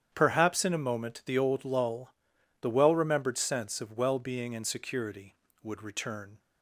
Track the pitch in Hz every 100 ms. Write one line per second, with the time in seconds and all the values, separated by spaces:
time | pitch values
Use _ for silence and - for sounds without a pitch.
0 | _ - 147 135 175 - 190 165 135 120
1 | 117 - - 127 135 131 135 131 120 117
2 | 127 _ _ _ _ _ 123 117 147 165
3 | 156 151 131 117 - 131 107 - 110 110
4 | 127 135 123 127 120 113 110 113 - 131
5 | 110 101 95 _ _ _ 110 104 107 -
6 | 123 107 101 104 _ _